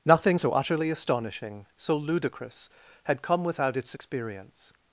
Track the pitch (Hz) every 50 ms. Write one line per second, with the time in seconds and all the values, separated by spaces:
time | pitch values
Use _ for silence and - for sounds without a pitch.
0 | _ 156 165 156 - 202 180 175 - 131 - 135 135 - 170 156 160 160 160 -
1 | - - 135 120 113 107 - - 120 107 104 104 101 _ _ - - - 160 147
2 | 147 147 165 170 147 131 - - 120 123 - - - - _ - - - - _
3 | _ - 143 131 - - 170 180 175 170 165 - 139 131 120 131 - - - -
4 | - _ 156 127 117 113 101 98 92 - _ - - - _ _ _ _